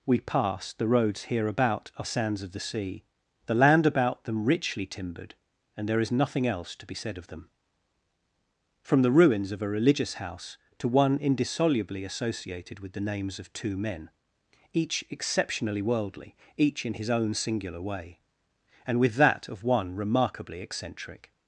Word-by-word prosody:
We 125 -3 +3
pass 95 -1 -2
(the 115 - -2
roads 110 -4 +2
hereabout 115 -1 0
are - - -9
sands 105 -4 -2
of 95 - -10
the 100 - -9
sea, 100 -4 -6 0.4
the 115 - 0
land 150 +6 +8
about 130 -4 +1
them 110 -2 -3
richly 135 - +1
timbered, 90 -3 -10 0.4
and 105 0 -5
there 110 +1 +2
is 110 - -1
nothing 135 +1 +1
else 95 -9 -3
to - - -18
be - - -10
said - - -7
of - - -14
them) - - -15 1.3
from 135 -3 +4
the 125 0 +4
ruins 110 - +6
of 105 - -7
a 105 - -2
religious 130 +6 +2
house - - -10 0.2
to - - -1
one 140 +2 +4
indissolubly 125 - 0
associated 95 -3 -7
with 95 -1 -12
the 100 0 -5
names 100 -2 -5
of - - -15
two 105 -5 -5
men, 95 -6 -6 0.6
each 165 -1 -1
exceptionally 105 -2 -1
worldly, 110 -3 -3 0.2
each 145 -2 +2
in 115 - -4
his 110 0 -6
own 115 -3 +1
singular 95 -7 -3
way, 90 -3 -8 0.7
and 120 -1 0
with 125 -3 +3
that 150 +2 +5
of 110 -1 -11
one 115 -8 +1
remarkably 110 +3 -1
eccentric. - - -10
110 Hz, 165 wpm, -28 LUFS, 100-125 Hz, 1.3 s, land